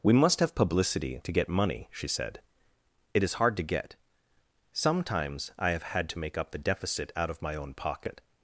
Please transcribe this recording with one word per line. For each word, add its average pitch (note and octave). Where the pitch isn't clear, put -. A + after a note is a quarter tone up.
"We G#2+
must D3+
have E3
publicity E2
to -
get E2+
money," E2+
she -
said. -
"It G2+
is F#2
hard A#2
to F#2
get. D#2+
Sometimes D2+
I F2+
have E2+
had E2+
to -
make D#2
up D#2+
the -
deficit -
out E2+
of E2
my D2+
own C#2
pocket." -